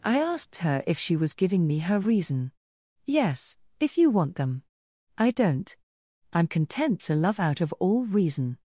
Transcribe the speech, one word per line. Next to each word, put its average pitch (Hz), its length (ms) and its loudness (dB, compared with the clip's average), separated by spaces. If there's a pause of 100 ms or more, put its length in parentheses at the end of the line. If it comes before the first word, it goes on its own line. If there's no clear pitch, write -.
I 240 160 2
asked 330 380 -4
her 143 300 0
if 170 100 0
she - 180 -2
was 156 180 -2
giving 180 340 0
me 147 120 0
her 190 200 0
reason. 170 520 0 (540)
"Yes, 262 520 -2 (220)
if - 180 0
you 339 120 6
want 180 260 2
them. 131 280 -4 (540)
I 233 140 4
don't. 185 440 0 (580)
I'm 170 140 4
content 190 540 0
to 156 140 -2
love 180 240 0
out 156 220 0
of 156 120 -2
all 214 320 0
reason." 156 520 0 (180)